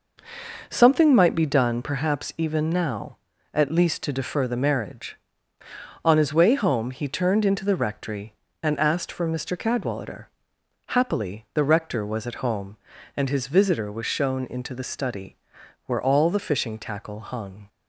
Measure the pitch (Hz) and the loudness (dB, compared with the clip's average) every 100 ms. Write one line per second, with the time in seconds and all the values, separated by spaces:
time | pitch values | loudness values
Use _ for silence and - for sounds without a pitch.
0 | _ _ - - - - - - 247 277 | _ _ -18 -16 -14 -14 -12 6 6 8
1 | 311 247 180 165 156 139 123 117 123 135 | 6 8 6 4 2 2 2 0 -4 -2
2 | 156 147 - - 160 156 156 175 160 110 | -2 -2 -6 -4 -2 0 0 0 0 -4
3 | 117 - _ _ _ - 151 165 175 - | -8 -14 _ _ _ -2 2 4 2 0
4 | - 131 127 147 127 120 143 135 107 - | -4 -4 -2 -2 0 0 0 0 -2 -10
5 | - - _ _ _ _ - - - - | -16 -16 _ _ _ _ -18 -16 -16 -2
6 | 165 156 147 151 180 269 190 123 117 131 | 4 4 4 4 4 4 2 2 -2 -6
7 | 139 - 180 208 208 190 196 180 113 - | -6 -2 0 2 2 0 0 0 -2 -4
8 | - 104 107 _ _ _ 156 151 151 175 | -8 -8 -8 _ _ _ -2 0 0 0
9 | - - 165 160 - 180 220 240 151 110 | -6 -4 -2 -2 -4 -4 -2 -2 -2 -4
10 | 107 - 107 _ _ _ _ _ - - | -8 -12 -16 _ _ _ _ _ -4 -2
11 | 156 139 95 107 _ - 139 160 - 113 | 0 -2 -2 -6 _ -2 2 2 2 -4
12 | 104 110 120 - 127 107 98 104 _ - | -2 -2 -4 -4 -2 -2 -6 -14 _ -20
13 | - - 127 139 127 160 196 135 104 107 | -12 -4 -2 -2 2 2 2 0 -2 -6
14 | 113 - 135 131 131 123 120 123 131 - | -6 -2 -2 -2 -4 -6 -6 -8 -8 -4
15 | 131 101 98 _ _ - - _ - 120 | -4 -4 -10 _ _ -20 -20 _ -4 -2
16 | 131 139 165 196 - 143 117 110 - 101 | 2 2 2 0 -2 -2 -2 -8 -8 -8
17 | - 104 101 120 98 98 101 _ | -8 -10 -6 -8 -8 -12 -18 _